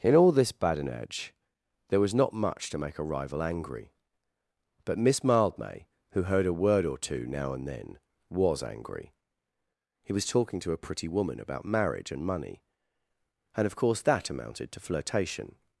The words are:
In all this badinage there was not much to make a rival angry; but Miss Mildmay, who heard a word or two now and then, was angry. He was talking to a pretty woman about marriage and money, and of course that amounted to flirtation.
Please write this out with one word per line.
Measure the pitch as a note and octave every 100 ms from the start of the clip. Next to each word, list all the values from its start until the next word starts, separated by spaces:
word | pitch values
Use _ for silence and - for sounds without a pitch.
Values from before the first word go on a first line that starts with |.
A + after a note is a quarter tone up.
In | F#2
all | D3+ F3+
this | C#3 A#2+
badinage | - F2 D#2 C#2 A#1+ A#1 - - _ _ _ _ _ _
there | G2
was | G2+
not | A#2 C3+
much | A2 G#2 - -
to | D2+
make | D2 -
a |
rival | D#2 C#2+ C2+ C#2+
angry; | E2 E2+ D#2+ A#1 G#1+ _ _ _ _ _ _ _ _ _
but | - F2
Miss | A#2+ C#3
Mildmay, | C3 A#2 G2+ - G#1 G1+ - _ _
who | G2
heard | F2+ F#2+ F#2
a | E2+
word | G2+ G#2 E2
or | C2+
two | - C#2 A#1+
now | C#2 C#2
and | C2 C2+
then, | B1 - - _ _ _
was | F2+ F#2 C#2+
angry. | B1 G#1+ - G1+ - _ _ _ _ _ _ _ _ _
He | -
was | G2+
talking | - B2 A#2 F#2
to | F2
a | -
pretty | - D#2+ E2
woman | F#2 F2+ A1+
about | - C2+ G2
marriage | A2 F#2+ G1+ -
and | C#2
money, | F2+ F2+ G1+ G1+ _ _ _ _ _ _ _ _ _
and | - G#2
of |
course | - A#2+ A2
that | - B2 -
amounted | C2+ A1 A1+ B1
to | -
flirtation. | - D#2+ - G#2+ F#2 - - _ _ _